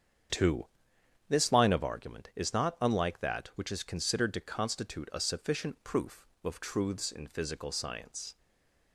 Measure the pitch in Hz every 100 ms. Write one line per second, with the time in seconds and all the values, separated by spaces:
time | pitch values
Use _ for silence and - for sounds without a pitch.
0 | _ _ _ - 90 65 - _ _ _
1 | _ _ _ 147 - 120 117 85 67 60
2 | - 57 - - 85 107 160 - 120 104
3 | 87 - 67 57 - - 95 98 - 90
4 | - 117 117 - - - 110 - 110 -
5 | - - - 82 - 147 90 - - 131
6 | - - _ _ 90 - - 107 98 95
7 | - - 76 - 80 78 73 - 69 60
8 | - - - - _ _ _ _ _